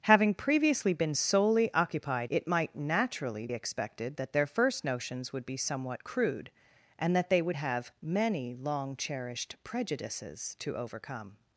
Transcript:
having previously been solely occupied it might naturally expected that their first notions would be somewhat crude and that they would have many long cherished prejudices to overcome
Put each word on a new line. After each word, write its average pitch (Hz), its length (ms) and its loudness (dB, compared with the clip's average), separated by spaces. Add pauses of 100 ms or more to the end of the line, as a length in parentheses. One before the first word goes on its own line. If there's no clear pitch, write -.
having 214 280 8
previously 285 600 2
been 156 200 0
solely 214 640 4
occupied 139 560 0
it - 160 0
might 165 280 0
naturally 143 760 -2
expected 117 640 -6
that 131 160 -6
their 147 140 4
first 247 380 0
notions 127 480 -4
would 131 120 -6
be 131 120 -6
somewhat 131 480 -6
crude 147 480 -2 (480)
and 175 160 2
that 180 140 2
they 180 120 6
would 170 140 -2
have 131 380 -4 (100)
many 165 520 -2
long 135 420 -4
cherished 123 680 -6
prejudices 113 960 -6
to - 160 -6
overcome 110 600 -10 (180)